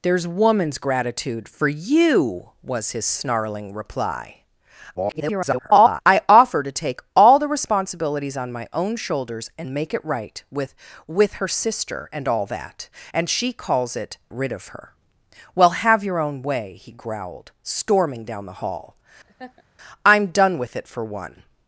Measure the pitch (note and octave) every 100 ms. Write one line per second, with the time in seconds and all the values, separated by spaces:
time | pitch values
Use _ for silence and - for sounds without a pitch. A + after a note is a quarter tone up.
0 | F3+ F3+ E3+ F3 A3 G#3+ D#3+ C#3 C#3 C3
1 | B2 A#2+ C#3 A2+ G#2 _ D3 D3 F#3 D#4
2 | E4+ A#3+ B2 F2+ - _ C3 A#2+ G#2 A2+
3 | G2+ - C#3 A#2 A2 G#2 G2+ G2+ G#2+ C3+
4 | G#2 C2 A1 - _ _ _ - - -
5 | G3+ - A#3 G3+ F3+ - - G#3 G#3+ F2+
6 | - F#3+ - G#3+ B3+ D#3+ C#3 C3+ D#3 B2+
7 | _ - G#3+ C4+ C#4+ D4 - G3+ F#3+ E3+
8 | D#3+ D3 C#3+ C3+ B2 A#2+ A#2 - F#3+ A3+
9 | - D3 A#2+ A2+ - - D#3+ C#3 D#3 -
10 | D#3+ B2+ - - _ C#3 C3+ _ - -
11 | - E3+ G#3 - F#3 - A3+ - - C2+
12 | D2 D3+ C3 A2+ G#2 F#2+ C2 - - -
13 | - - E3+ - B3+ - - C3+ B2 A#2+
14 | G2+ - _ A#2 C3+ G2+ - - - _
15 | _ _ _ - - - F3 E3+ A3+ A3
16 | G3 F3 D3 C#3 C3+ C3 G2+ F2+ - A#2+
17 | A#2 G#2+ F#2 C#2 - _ - - - G3
18 | E3 A#2+ A2 G#2 G2 - G#2 F2+ - _
19 | _ - _ _ B3+ _ _ _ - -
20 | G3+ G#3 G3+ F3+ F#3+ E3 A#2+ B2 - -
21 | A2 G#2 F2 - _ _